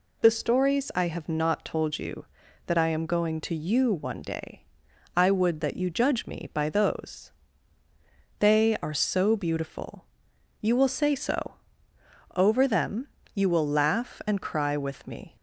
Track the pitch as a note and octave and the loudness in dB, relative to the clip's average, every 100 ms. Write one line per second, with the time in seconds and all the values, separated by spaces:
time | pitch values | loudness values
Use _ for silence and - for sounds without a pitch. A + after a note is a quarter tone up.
0 | _ _ A3+ - - B3+ C#4 C#4 - - | _ _ 2 4 0 2 4 0 -2 -2
1 | F3 E3 D#3 D#3+ E3 D#3+ - D#3+ D#3 - | -2 -2 -4 0 0 -2 -4 -2 -2 -2
2 | - - - _ - - - E3+ D#3+ D#3+ | -8 -8 -14 _ -20 -20 -2 0 2 0
3 | D#3+ E3+ E3 D#3+ - E3 E3 A#3+ C4 E3+ | -2 -2 -2 -4 -4 -6 0 0 2 0
4 | C3 - - - - - _ _ _ _ | -4 -6 -6 -8 -8 -18 _ _ _ _
5 | _ - F#3 G3 F3+ D#3 D3+ - F3+ F3 | _ 2 2 4 2 0 -4 -2 -4 2
6 | C4 A#3+ - - - - D3+ G3+ G#3 - | 2 0 -4 -10 -6 -4 0 2 0 -2
7 | - - - _ _ _ _ _ _ _ | -10 -18 -20 _ _ _ _ _ _ _
8 | _ _ _ _ G#3 G#3+ A3 A3 D3+ D3+ | _ _ _ _ 4 4 2 0 -4 -4
9 | - F#3 G3+ A3 E3 D#3+ D#3+ - - F3 | -2 0 2 2 0 -2 -2 -6 -10 -12
10 | _ _ _ _ _ _ G#3 A#3+ C4+ - | _ _ _ _ _ _ 0 4 2 2
11 | D4 C#4+ - - - - _ _ _ _ | 0 0 -2 -4 -4 -12 _ _ _ _
12 | - - - - G3 A3 C4 G3 C#3 G3+ | -20 -20 -8 2 2 4 2 2 0 -4
13 | C#4+ _ - - G3 E3+ D3+ D3 D3 G3 | -8 _ -10 -2 2 2 2 2 2 0
14 | B3 - - G3+ - D#3 D3 D3 C#3 C#3 | -4 -6 -2 -2 -2 -2 0 0 -4 -6
15 | - B2+ - _ | -10 -10 -12 _